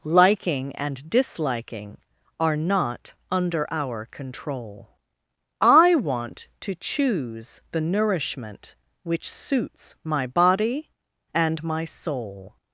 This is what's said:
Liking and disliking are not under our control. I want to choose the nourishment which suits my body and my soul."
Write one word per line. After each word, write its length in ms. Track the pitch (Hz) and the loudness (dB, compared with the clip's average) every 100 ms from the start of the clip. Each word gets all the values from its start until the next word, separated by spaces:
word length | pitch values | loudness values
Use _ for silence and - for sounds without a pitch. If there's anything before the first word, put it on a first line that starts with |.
Liking 720 | 156 175 185 214 175 135 139 | 4 6 6 4 -2 -4 -4
and 320 | - 143 131 151 | -4 -6 -6 0
disliking 920 | 233 262 - 147 117 - 110 104 101 _ _ _ - | 0 0 -4 -2 -2 -6 -10 -10 -14 _ _ _ -2
are 180 | 160 151 | 0 0
not 560 | 165 196 127 120 - _ _ | 0 0 0 -4 -14 _ _
under 360 | 185 180 160 147 | -2 0 -2 -2
our 360 | 160 139 113 113 | -4 -4 -6 -8
control. 840 | - 135 123 151 135 113 104 110 _ _ _ _ _ _ _ | -10 -10 -8 -6 -6 -8 -14 -18 _ _ _ _ _ _ _
I 340 | 220 285 349 | 8 8 8
want 540 | 339 165 123 120 - - _ | 4 2 -2 -4 -10 -18 _
to 120 | - | -8
choose 880 | 180 - - 277 190 123 113 113 - _ | -4 -2 0 2 0 -2 -6 -10 -12 _
the 100 | 160 | -2
nourishment 960 | 160 202 214 180 - - 110 104 - _ _ _ | 0 2 2 0 -2 -6 -8 -12 -18 _ _ _
which 260 | 170 170 - | -4 -2 -2
suits 680 | - - 269 - - - - | -8 0 0 0 -6 -12 -10
my 240 | 156 151 127 | -2 -2 0
body 640 | 175 180 185 220 277 - _ _ _ _ | 4 4 4 0 -2 -8 _ _ _ _
and 280 | 165 160 160 | 0 0 0
my 220 | 165 160 | -2 -4
soul." 720 | 160 - - 135 107 98 95 _ _ | -4 -6 -4 -4 -6 -10 -16 _ _